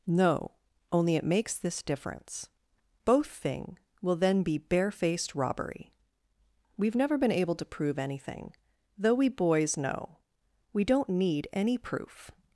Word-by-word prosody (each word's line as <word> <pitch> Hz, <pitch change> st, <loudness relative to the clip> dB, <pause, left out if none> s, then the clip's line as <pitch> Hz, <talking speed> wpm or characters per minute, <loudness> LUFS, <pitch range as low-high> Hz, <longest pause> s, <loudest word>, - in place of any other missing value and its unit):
"No, 175 Hz, -2 st, +3 dB, 0.4 s
only 170 Hz, -1 st, +4 dB
it 155 Hz, -, 0 dB
makes 185 Hz, +8 st, +1 dB
this 175 Hz, -1 st, -3 dB
difference: 145 Hz, -3 st, -7 dB, 0.6 s
both 265 Hz, +6 st, +5 dB
thing 180 Hz, +7 st, -7 dB, 0.2 s
will 180 Hz, -2 st, +1 dB
then 190 Hz, +2 st, +4 dB
be 160 Hz, -4 st, 0 dB
barefaced 175 Hz, 0 st, 0 dB
robbery. -, -, -4 dB, 0.9 s
We've 215 Hz, +3 st, 0 dB
never 285 Hz, +4 st, +3 dB
been 260 Hz, -5 st, +3 dB
able 175 Hz, -2 st, +1 dB
to -, -, -7 dB
prove 145 Hz, -3 st, -3 dB
anything, 135 Hz, 0 st, -8 dB, 0.4 s
though 220 Hz, +3 st, +4 dB
we 265 Hz, +2 st, +4 dB
boys 160 Hz, -9 st, +2 dB
know; 135 Hz, -3 st, -5 dB, 0.6 s
we 205 Hz, -, +2 dB
don't 260 Hz, +3 st, +3 dB
need 180 Hz, -5 st, +1 dB
any 220 Hz, +6 st, +1 dB
proof. 240 Hz, -, -9 dB
180 Hz, 140 wpm, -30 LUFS, 160-215 Hz, 0.9 s, both